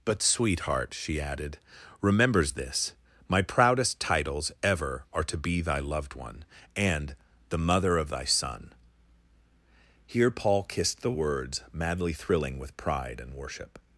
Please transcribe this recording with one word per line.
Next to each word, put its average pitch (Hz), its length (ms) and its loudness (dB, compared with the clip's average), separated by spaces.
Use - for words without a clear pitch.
"But, 107 160 0
sweetheart," 78 720 0
she 78 280 -4
added, 71 360 -6
"remembers 101 520 4
this - 400 -4
my 95 140 4
proudest 123 580 4
titles 76 520 0
ever 76 520 0
are 82 100 0
to 80 140 -4
be 85 240 0
thy 78 180 0
Loved 71 360 -4
one, 62 280 -12
and 80 400 0
the - 80 -2
Mother 87 400 4
of 76 120 0
thy 65 160 -4
son." - 480 -2
Here 120 260 2
Paul 101 320 2
kissed - 380 -2
the 82 100 -2
words, 71 600 -2
madly 85 420 -2
thrilling 76 460 0
with 65 200 -12
pride 64 440 -4
and 65 140 -12
worship. - 440 -12